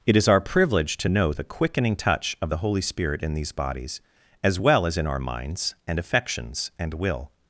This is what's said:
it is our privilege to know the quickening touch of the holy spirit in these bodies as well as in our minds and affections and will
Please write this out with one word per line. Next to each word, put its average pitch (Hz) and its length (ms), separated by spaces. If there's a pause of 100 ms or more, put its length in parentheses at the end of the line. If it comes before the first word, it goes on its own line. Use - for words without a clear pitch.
it 110 100
is 107 120
our 98 140
privilege 110 560
to - 120
know 87 260
the - 100
quickening 123 520
touch - 460
of 78 100
the 80 80
holy 98 240
spirit 76 400
in 78 120
these 76 180
bodies 67 480 (440)
as 92 160
well 107 280
as 82 120
in 78 80
our 69 120
minds 65 560 (120)
and 82 120
affections - 800
and 80 160
will 80 360 (200)